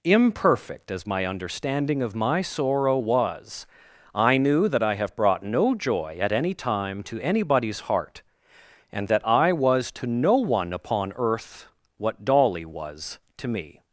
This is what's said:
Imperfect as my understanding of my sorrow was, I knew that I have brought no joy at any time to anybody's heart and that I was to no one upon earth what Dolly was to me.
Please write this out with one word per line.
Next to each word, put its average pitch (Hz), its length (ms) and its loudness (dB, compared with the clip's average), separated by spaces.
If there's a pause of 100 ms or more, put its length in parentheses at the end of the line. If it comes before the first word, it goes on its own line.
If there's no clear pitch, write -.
Imperfect 202 840 2
as 95 160 -6
my 95 200 0
understanding 135 760 -2
of 110 140 -4
my 123 260 0
sorrow 135 560 0
was, 113 680 -2 (480)
I 117 240 4
knew 147 320 2
that 123 120 0
I 107 140 0
have 101 180 -4
brought 98 300 2
no 165 320 2
joy 85 460 -4
at 101 100 0
any 156 220 0
time 98 500 -4
to - 160 -10
anybody's 139 600 0
heart - 420 -2 (680)
and 101 180 -6
that 107 180 2
I 135 240 4
was 131 420 0
to - 140 -8
no 127 300 2
one 107 360 0
upon 98 440 -4
earth 113 500 -4 (300)
what 110 280 -4
Dolly 117 400 2
was 78 540 -12 (200)
to 127 100 -6
me. 92 320 -6 (120)